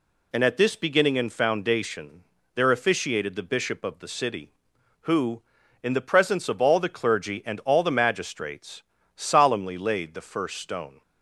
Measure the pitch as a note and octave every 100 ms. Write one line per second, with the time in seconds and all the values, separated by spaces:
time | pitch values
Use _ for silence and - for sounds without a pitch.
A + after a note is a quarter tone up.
0 | _ _ _ A#2 B2+ B2+ G#3+ - E3 D3
1 | D3 C3 A#2 - A2+ G#2+ G2+ A#2 G2+ -
2 | D2 E2 _ _ _ - C3 A#2+ F#3+ F3+
3 | D3 A2 G2+ F#2 F#2 B2+ - - G2 D#2
4 | F2 - B2 F2 C#2+ _ _ _ _ _
5 | - E3 B2 A#2 _ _ _ _ B2 C3
6 | - F#3 F#3 F#3 - G#2 B2+ F3 F3 -
7 | A#2+ A2 G2+ G2+ - G#2+ - D3+ E3+ B2
8 | A#2 F#2+ D#2+ - D2+ C#2+ - - _ _
9 | _ - - D#3 C#3+ A2 F#2+ F2+ G2+ G#2
10 | D#2+ D#2+ - G#2+ F#2 - - F#2+ D2 C2+
11 | _ _